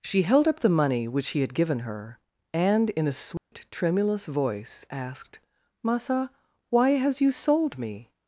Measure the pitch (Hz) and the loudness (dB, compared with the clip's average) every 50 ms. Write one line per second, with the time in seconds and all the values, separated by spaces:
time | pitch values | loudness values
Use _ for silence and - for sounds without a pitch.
0 | - - - 196 170 170 247 294 302 320 311 - - 208 175 156 151 139 127 120 | -10 0 0 0 2 4 4 4 4 4 0 2 2 4 4 4 4 2 2 0
1 | 117 117 123 143 135 - - 147 135 123 127 156 165 160 147 120 120 117 107 107 | -2 -2 -2 -2 -2 -2 -2 -2 -2 0 0 0 0 0 0 -4 -4 -6 -8 -8
2 | 104 113 117 _ _ _ _ _ _ _ - 165 180 196 208 220 226 214 - 165 | -10 -12 -16 _ _ _ _ _ _ _ -2 0 2 2 2 2 2 0 0 0
3 | 156 147 131 - - - - 165 _ _ _ - - _ - - 185 165 175 196 | -2 -2 -2 -4 -8 -8 -8 -10 _ _ _ -20 -20 _ -6 -2 0 0 2 2
4 | 208 208 208 202 - 160 139 147 139 123 104 101 110 - - - - _ 135 135 | 2 0 -2 -2 -6 -4 -2 0 0 0 -2 -4 -8 -12 -14 -16 -14 _ -8 -8
5 | 127 127 131 - - - - - _ _ _ _ _ _ _ _ - 226 240 240 | -8 -8 -10 -14 -18 -20 -20 -20 _ _ _ _ _ _ _ _ -2 -2 -2 -2
6 | - - 262 262 262 254 _ _ _ _ _ _ _ _ 233 233 247 269 285 269 | -2 -2 -2 -2 -2 -4 _ _ _ _ _ _ _ _ 2 4 4 4 4 4
7 | 254 285 262 - 277 277 262 - - 294 294 320 320 285 - 127 120 110 104 104 | 2 0 2 2 2 2 2 0 2 2 2 2 2 -2 -2 -4 -6 -6 -6 -10
8 | 120 _ _ _ _ | -14 _ _ _ _